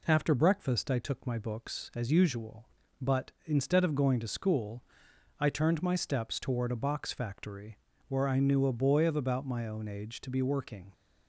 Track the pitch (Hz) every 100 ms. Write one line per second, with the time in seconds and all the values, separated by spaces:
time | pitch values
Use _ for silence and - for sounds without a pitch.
0 | - 156 - 131 165 202 - 120 - 127
1 | - 135 127 117 107 110 - - - 120
2 | 120 165 180 120 110 110 - _ _ _
3 | 127 131 - _ - 147 - 185 175 143
4 | 139 123 113 - 196 147 104 120 _ _
5 | - _ _ _ 147 - 156 160 180 180
6 | - 131 113 - - 123 123 120 139 147
7 | - - 110 - 107 98 104 104 _ _
8 | _ 135 139 131 139 139 135 120 135 147
9 | 165 147 127 127 135 120 113 107 107 101
10 | 107 - - 127 131 139 - 101 92 -
11 | _ _